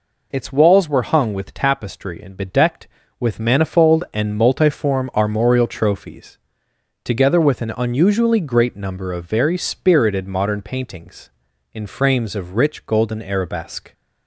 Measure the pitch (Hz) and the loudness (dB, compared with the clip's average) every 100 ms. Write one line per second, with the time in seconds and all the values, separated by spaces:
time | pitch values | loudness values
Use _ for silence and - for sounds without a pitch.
0 | _ _ _ 131 - 139 160 196 160 139 | _ _ _ -8 -4 4 6 6 4 -2
1 | 113 151 117 98 - - 117 117 101 - | 2 0 0 -4 -8 -2 -2 -2 -6 -10
2 | 95 85 95 95 95 135 170 _ - _ | -12 -10 -14 -10 -2 0 0 _ -20 _
3 | _ _ 120 - 113 131 160 175 160 160 | _ _ -4 -2 0 2 2 4 4 4
4 | - 107 107 104 117 - 156 - 147 135 | 0 -4 -2 2 2 4 0 0 -2 -2
5 | 131 107 107 107 120 123 117 - 107 101 | -2 -2 0 2 2 2 0 0 -2 -2
6 | - - - _ _ _ _ _ _ _ | -8 -16 -20 _ _ _ _ _ _ _
7 | - 117 135 170 151 127 113 110 123 123 | -6 2 2 4 2 0 -6 -4 -4 2
8 | 190 208 233 226 151 120 120 101 98 92 | 2 2 0 0 0 0 0 -2 -8 -6
9 | 92 87 85 110 147 180 - - - 139 | -6 -6 -4 0 0 -2 -6 -2 2 4
10 | 110 95 95 92 101 104 - 131 127 87 | 4 0 -4 -2 -2 -2 -6 -8 -8 -12
11 | 76 - - _ _ _ _ 110 104 - | -18 -20 -20 _ _ _ _ -12 -12 -2
12 | 139 131 110 101 87 95 151 - - 110 | 0 0 -2 -6 -6 -2 -2 -4 -2 0
13 | 110 110 95 98 87 85 80 - - _ | 0 -4 -4 -4 -4 -6 -8 -16 -18 _
14 | _ _ | _ _